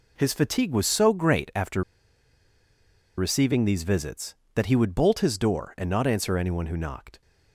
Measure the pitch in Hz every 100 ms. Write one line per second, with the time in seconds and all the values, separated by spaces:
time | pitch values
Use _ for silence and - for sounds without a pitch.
0 | _ - 139 - 147 - 240 117 - -
1 | 214 196 165 104 - 101 95 98 - _
2 | _ _ _ _ _ _ _ _ _ _
3 | _ - 92 - 135 127 107 95 82 95
4 | 73 - - _ _ - 101 127 110 87
5 | 175 220 185 101 110 87 52 - 90 98
6 | 135 107 - 90 90 85 82 85 80 64
7 | - - _ _ _